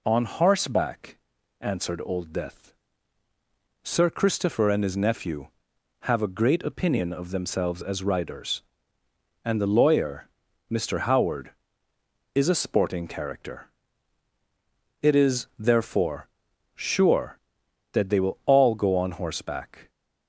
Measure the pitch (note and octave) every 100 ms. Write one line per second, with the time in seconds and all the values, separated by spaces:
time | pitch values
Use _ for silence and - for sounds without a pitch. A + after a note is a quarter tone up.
0 | A2+ A#2 A2+ - F3+ G3 C#3+ G2+ D2+ -
1 | - - _ _ _ _ A2+ F#2+ - E2+
2 | - F2+ E2 E2+ D2 - _ _ _ _
3 | _ _ _ _ _ _ _ _ - -
4 | E3+ - - - E3+ - G#2 G#2 G2+ F#2
5 | G#2 A2+ F2 D2+ C2+ _ _ _ _ _
6 | - A#2 G#2 F#2 A#2 E3+ D3 - F3+ A#2+
7 | F2 F2 F2+ F#2 F2+ - F2+ F2 F2 G2
8 | F#2+ F2+ D#2+ C#2 - - _ _ _ _
9 | _ _ _ _ A2+ A2 G2+ G#2+ C#3+ D3
10 | D2+ C#2+ - _ _ _ _ A2+ - F2
11 | A#2 C3 F#2 C#2+ C2+ _ _ _ _ _
12 | _ _ _ C#3 C#3+ F3 - G#2+ F2+ F2+
13 | E2 - C#2+ C2+ - B1+ - _ _ _
14 | _ _ _ _ _ _ _ _ _ _
15 | D3+ C#3+ C#3 B2 - - A2 A#2 A2 G#2
16 | E2+ D2+ - _ _ _ _ - - -
17 | F#3+ E2 B1 - _ _ _ _ _ A2
18 | G2 G2 F#2+ - - C#3 C3 A2 G2+ F#2
19 | F#2 F2 F2 - - C#2 - - - _
20 | _ _